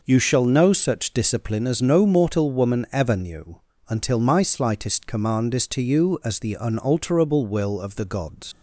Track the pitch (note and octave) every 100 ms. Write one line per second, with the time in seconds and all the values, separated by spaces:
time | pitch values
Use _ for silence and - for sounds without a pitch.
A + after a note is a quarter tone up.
0 | - B2+ - C3+ B2 C#3 F#3 F#3+ - A2
1 | - B2 - A#2+ - G#2+ B2 A#2 B2+ D#3+
2 | G#3 F3+ E3+ E3+ D3+ B2+ A#2+ A#2+ - C3+
3 | B2+ G2+ F2+ D#2+ D#2+ E2+ _ _ - A2
4 | - A#2+ A#2+ E3+ G3 - B2 G#2+ - -
5 | - A2 A2 A2 A#2 B2 - - B2 D3
6 | F3+ F3+ A2+ - A2 G2+ A#2 A2 C3 E3
7 | - E3+ D#3 D3 A2 G#2 G2+ G2+ G2 G2+
8 | F#2+ G2+ D#2+ - - -